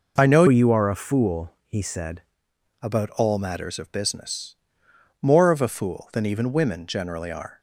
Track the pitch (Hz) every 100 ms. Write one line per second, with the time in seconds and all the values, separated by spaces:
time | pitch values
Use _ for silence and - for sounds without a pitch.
0 | _ - 139 151 175 123 120 110 101 98
1 | - 139 107 82 82 _ _ 107 92 -
2 | 82 87 _ _ _ _ _ _ 113 110
3 | 104 - 110 104 95 87 87 - 80 101
4 | 101 - - - - _ _ _ _ _
5 | _ _ 139 156 180 156 120 - 98 80
6 | - 117 107 104 123 147 143 85 85 104
7 | 87 82 85 80 73 -